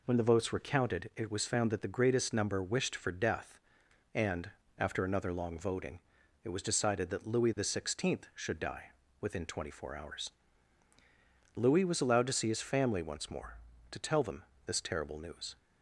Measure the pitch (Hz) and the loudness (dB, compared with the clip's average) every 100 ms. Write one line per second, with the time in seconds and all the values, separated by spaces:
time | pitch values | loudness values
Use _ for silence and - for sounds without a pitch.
0 | - 123 117 117 - 98 - 139 120 87 | 4 4 8 6 6 -4 0 0 2 -2
1 | 87 - 107 104 - 120 117 104 101 98 | -6 -8 -4 -4 0 2 2 0 -2 2
2 | 127 127 - 113 104 98 92 123 - - | 4 4 2 0 2 0 0 -2 -2 -4
3 | - 90 113 95 - - _ _ _ _ | -6 0 0 0 -6 -20 _ _ _ _
4 | _ 131 104 87 90 - _ - 98 - | _ 0 0 0 -6 -14 _ -4 -2 0
5 | 92 98 92 87 87 82 95 92 - - | 0 0 0 -4 -4 -4 -4 -4 -6 -12
6 | _ _ _ _ 95 92 - - 107 98 | _ _ _ _ -6 -4 0 2 2 0
7 | 90 95 110 117 120 107 98 104 - - | -2 -4 0 2 4 2 -2 -2 -4 -2
8 | 185 147 - - - 82 73 65 - - | 0 0 -4 -10 -6 -4 -4 -6 -14 -20
9 | _ _ 107 92 80 - 76 - 65 73 | _ _ -6 -4 -6 -6 -8 -8 -10 -10
10 | 76 73 - _ _ _ _ _ _ _ | -10 -10 -12 _ _ _ _ _ _ _
11 | _ _ _ _ _ - 123 160 185 170 | _ _ _ _ _ 2 4 6 4 2
12 | 131 117 123 127 110 110 - 139 131 98 | 4 4 4 0 0 -2 0 2 2 2
13 | 80 73 - 69 - - - - - - | -4 -8 -8 -8 -10 -16 -20 -20 -16 -12
14 | - 156 110 71 - _ - 90 - 85 | 0 0 0 -6 -14 _ -6 -4 -2 -4
15 | 71 76 82 - - - _ _ | -4 -8 -10 -10 -14 -14 _ _